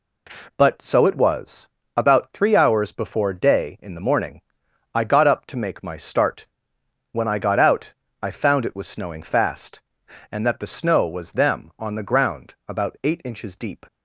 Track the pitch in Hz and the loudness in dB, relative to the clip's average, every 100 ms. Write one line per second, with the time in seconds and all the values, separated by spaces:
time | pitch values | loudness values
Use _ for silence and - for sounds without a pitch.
0 | _ _ - - - - 139 - - 127 | _ _ -20 -20 -20 2 2 2 0 4
1 | 127 - 104 71 50 - - _ _ - | 4 4 2 2 -8 -18 -20 _ _ 0
2 | 120 135 - - 214 196 143 110 104 - | 4 4 2 -2 2 4 4 2 -2 -6
3 | 107 113 101 92 139 113 76 - 101 85 | -6 -2 -2 2 2 2 0 -10 -14 -6
4 | 104 139 80 85 _ _ _ _ _ 117 | -2 -2 -2 -12 _ _ _ _ _ -4
5 | 113 143 147 131 - 127 104 - 90 80 | 2 4 4 2 -4 -6 -6 -6 -12 -10
6 | - - 101 - - _ _ _ _ _ | -4 0 0 -2 -20 _ _ _ _ _
7 | _ 113 110 107 101 104 151 107 - _ | _ -4 -2 -2 0 4 4 2 -4 _
8 | _ _ 101 - 143 143 113 98 98 - | _ _ -10 -2 0 0 -2 -8 -10 -8
9 | 90 80 78 120 101 73 - - _ _ | -8 -10 -2 0 0 -4 -16 -18 _ _
10 | _ - - 107 117 117 104 - 165 156 | _ -20 -10 -4 -4 -4 -8 -4 0 2
11 | 87 90 82 110 143 78 82 _ 107 107 | 0 -4 -6 0 0 0 -8 _ -8 -8
12 | 104 131 123 73 - _ - 101 101 - | 0 0 0 -4 -16 _ -10 -4 -4 -4
13 | 151 170 127 113 104 - 107 - - _ | -4 -4 -8 -10 -12 -10 -10 -10 -20 _